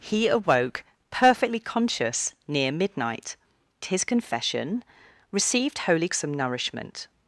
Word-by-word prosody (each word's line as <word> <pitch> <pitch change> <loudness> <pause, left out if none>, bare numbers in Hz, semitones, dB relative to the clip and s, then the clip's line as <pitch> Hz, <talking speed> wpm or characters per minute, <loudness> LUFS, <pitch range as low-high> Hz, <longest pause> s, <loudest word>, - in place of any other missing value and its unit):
He 220 +1 +1
awoke, 125 - +2 0.3
perfectly 255 -2 +5
conscious, 230 - -1
near 140 -2 +1
midnight, 155 - -4 0.5
his 185 0 0
confession, 235 - -2 0.5
received 250 +8 +2
Holy 170 -1 +2
Some 155 -2 -1
nourishment. 125 -3 -4
190 Hz, 100 wpm, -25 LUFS, -, 0.5 s, perfectly